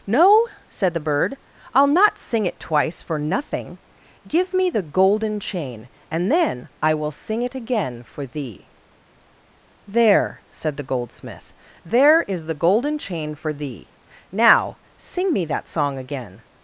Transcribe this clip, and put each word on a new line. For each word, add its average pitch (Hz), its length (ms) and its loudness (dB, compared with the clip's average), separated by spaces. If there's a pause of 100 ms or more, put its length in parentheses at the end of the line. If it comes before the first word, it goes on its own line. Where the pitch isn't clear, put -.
"No," 392 400 6 (200)
said 175 280 -2
the 151 120 -2
bird, 156 300 0 (380)
"I'll 285 180 4
not 370 240 4
sing 220 300 -2
it - 120 -6
twice 151 440 0
for 156 160 -2
nothing! 151 600 -4 (460)
Give 359 280 0
me 370 160 2
the 233 120 0
golden 196 580 2
chain, 127 500 -6 (200)
and 175 220 0
then 160 380 0 (120)
I 156 120 2
will 151 180 -2
sing 220 300 -4
it 247 120 -4
again 202 500 -4
for - 220 -8
thee." 131 440 -8 (1160)
"There," 190 640 2
said 147 280 -4
the 135 100 -10
goldsmith, 120 640 -6 (320)
"there 285 380 4
is 170 240 -4
the 160 80 -4
golden 226 440 2
chain 156 360 -6
for 151 180 -4
thee, 135 380 -8 (420)
now 165 460 2 (180)
sing 370 380 -2
me 190 100 0
that 147 240 -4
song 143 300 -2
again." 127 460 -8 (200)